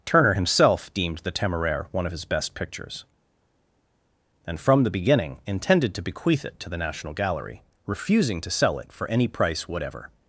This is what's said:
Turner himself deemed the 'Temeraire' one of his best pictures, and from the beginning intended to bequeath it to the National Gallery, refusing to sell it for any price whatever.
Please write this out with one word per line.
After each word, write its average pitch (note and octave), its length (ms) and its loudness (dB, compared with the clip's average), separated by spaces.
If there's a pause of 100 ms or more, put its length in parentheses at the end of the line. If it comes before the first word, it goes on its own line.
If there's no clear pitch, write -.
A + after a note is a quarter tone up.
Turner C#3 280 6
himself G2 640 4
deemed E2+ 260 -2
the F2+ 120 -6
'Temeraire' E2 600 0
one F2+ 140 -2
of E2+ 60 -4
his D#2 140 -10
best - 280 -2
pictures, - 500 -10 (1400)
and E2+ 120 -4
from C3+ 240 4
the A2 80 2
beginning F2+ 560 0
intended G#2+ 480 2
to F#2+ 80 -6
bequeath C#3 420 -2
it - 160 -12
to - 80 -12
the F2 80 -6
National D#2+ 360 -6
Gallery, D2+ 500 -4 (240)
refusing A#2 540 0
to F2+ 100 -10
sell D#2+ 280 0
it - 140 -14
for - 160 -8
any A#2 200 2
price - 400 -2
whatever. D2 420 -6 (180)